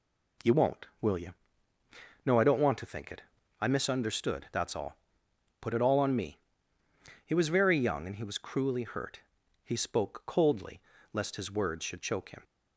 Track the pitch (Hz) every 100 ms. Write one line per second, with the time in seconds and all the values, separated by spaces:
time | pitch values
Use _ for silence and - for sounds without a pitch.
0 | _ _ _ _ 117 143 110 - - _
1 | 110 90 85 - _ _ _ _ _ -
2 | - _ 139 120 123 127 143 123 - 80
3 | 73 - - _ _ _ 110 139 - 131
4 | 110 - - 71 - 92 87 - 71 -
5 | _ _ _ _ _ _ 117 113 123 139
6 | 139 127 82 - _ _ _ _ _ _
7 | - - _ 160 156 180 196 165 117 73
8 | 87 101 107 - - 139 135 123 117 -
9 | - - _ _ _ _ _ 117 - 117
10 | 98 - - - 156 113 - - _ -
11 | _ 110 101 - 95 101 95 82 - 87
12 | - 101 - - - _ _